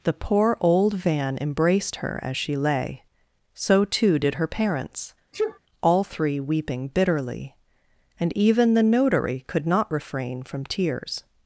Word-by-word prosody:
The 165 - +1
poor 215 +6 +2
old 185 +5 +4
van 150 -8 -1
embraced 160 +7 +1
her - - -5
as 130 - -5
she 145 +2 -2
lay; 140 -2 -2 0.5
so, 195 +1 +4
too, 200 -4 +3
did 145 -1 0
her 160 0 0
parents, 215 +5 -4 0.7
all 175 +3 +4
three 155 -7 -3
weeping 140 -2 -3
bitterly; 140 - -1 0.6
and 170 -1 0
even 225 +2 +5
the 225 - +5
notary 220 - +2
could 165 -3 -3
not 185 +4 +1
refrain 130 -4 -5
from 135 +1 -8
tears. 170 +3 -3
165 Hz, 140 wpm, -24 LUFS, 140-200 Hz, 0.7 s, even